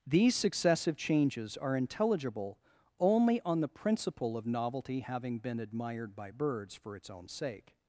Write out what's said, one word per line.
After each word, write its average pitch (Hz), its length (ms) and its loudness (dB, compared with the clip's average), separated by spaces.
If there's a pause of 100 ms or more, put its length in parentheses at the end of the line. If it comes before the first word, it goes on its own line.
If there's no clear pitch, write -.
These 202 300 6
successive 170 600 2
changes 139 640 2
are 135 180 -2
intelligible 127 840 -2 (400)
only 233 420 4
on 165 180 0
the 147 80 2
principle 131 680 -2
of 110 80 -6
novelty 120 560 -2
having 123 400 -6
been 117 200 -6
admired 113 560 -8
by 104 140 -12
birds 113 480 -6
for 101 220 -12
its - 120 -16
own 90 200 -14
sake. 117 460 -10 (140)